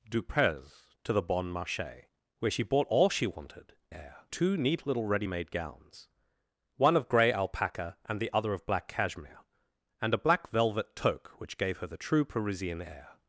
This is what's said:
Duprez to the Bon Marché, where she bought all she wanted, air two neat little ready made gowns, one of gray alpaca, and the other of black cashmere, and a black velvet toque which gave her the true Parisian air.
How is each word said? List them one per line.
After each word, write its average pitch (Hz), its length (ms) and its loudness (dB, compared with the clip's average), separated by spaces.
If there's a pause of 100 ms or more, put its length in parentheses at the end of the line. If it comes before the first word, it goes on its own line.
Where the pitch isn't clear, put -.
Duprez 101 800 0 (140)
to 113 100 -2
the 101 80 4
Bon 90 320 0
Marché, 85 500 -6 (360)
where 113 120 0
she - 120 -2
bought 135 260 2
all 151 200 4
she - 180 -2
wanted, - 460 -12 (160)
air 73 380 -16
two 190 300 0
neat 151 280 0
little 120 200 0
ready 101 220 0
made 87 260 -4
gowns, 73 580 -8 (680)
one 151 200 6
of 131 120 2
gray 117 220 6
alpaca, 92 760 -2
and 104 140 -4
the 113 140 -2
other 107 200 2
of 92 120 -6
black 95 240 -2
cashmere, - 560 -6 (560)
and 113 120 0
a 110 60 0
black 165 300 0
velvet 113 460 0
toque - 420 -2
which - 200 -12
gave 95 200 -2
her 90 100 -8
the - 100 -12
true 151 280 0
Parisian 95 560 -4
air. 78 340 -14 (140)